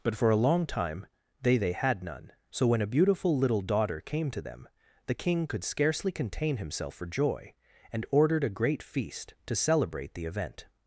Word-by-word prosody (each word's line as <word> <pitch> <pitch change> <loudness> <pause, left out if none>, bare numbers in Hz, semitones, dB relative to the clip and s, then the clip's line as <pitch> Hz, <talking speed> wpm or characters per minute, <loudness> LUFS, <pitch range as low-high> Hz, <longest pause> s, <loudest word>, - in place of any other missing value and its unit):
but 115 -2 0
for 115 +1 +3
a 110 0 +4
long 165 +7 +4
time 90 - -4 0.4
they 125 0 +5
they 95 -5 0
had 115 -2 0
none. 75 -7 -11 0.2
So, 130 - +1
when 120 -2 +4
a 105 - 0
beautiful 175 - +3
little 120 -6 +2
daughter 105 -4 0
came 150 - -3
to - - -6
them, 65 -2 -13 0.4
the - - -1
King 170 -2 0
could - - -5
scarcely 155 +6 +1
contain 150 - -2
himself 75 -6 -6
for 90 - -9
joy 140 +12 -2 0.4
and 115 0 -4
ordered 155 +1 +5
a 120 - +2
great 100 - 0
feast - - -6
to - - -3
celebrate 120 - +1
the 85 -1 -7
event. 80 - -6
120 Hz, 195 wpm, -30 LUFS, 95-150 Hz, 0.4 s, they